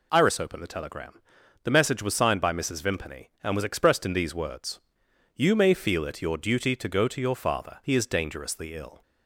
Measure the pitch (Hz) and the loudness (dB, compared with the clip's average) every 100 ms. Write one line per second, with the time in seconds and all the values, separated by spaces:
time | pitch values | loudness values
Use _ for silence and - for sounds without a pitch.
0 | _ 165 135 - 82 78 85 87 76 71 | _ 4 4 2 -6 -8 -10 -10 -10 -12
1 | 64 - _ _ _ _ - 147 151 120 | -14 -18 _ _ _ _ 2 4 4 0
2 | 104 - 117 98 87 85 - 82 90 95 | -2 4 4 4 2 0 -4 -4 -4 -4
3 | - 67 - _ 104 101 104 - 165 139 | -8 -16 -20 _ -2 -2 -2 2 4 4
4 | 98 90 82 82 76 62 - - _ _ | 0 0 -2 -4 -6 -8 -12 -12 _ _
5 | _ _ _ - 151 214 190 180 - 85 | _ _ _ -2 2 4 4 4 2 0
6 | 73 - 82 80 98 123 131 127 95 92 | -2 -4 -4 -2 0 0 0 -2 -2 0
7 | 117 - 127 127 90 69 - - - 131 | 0 0 -4 -2 -2 -2 -6 -10 0 0
8 | 110 87 78 78 71 - 80 80 65 - | 2 -2 -2 -6 -10 -8 -10 -10 -12 -18
9 | _ _ | _ _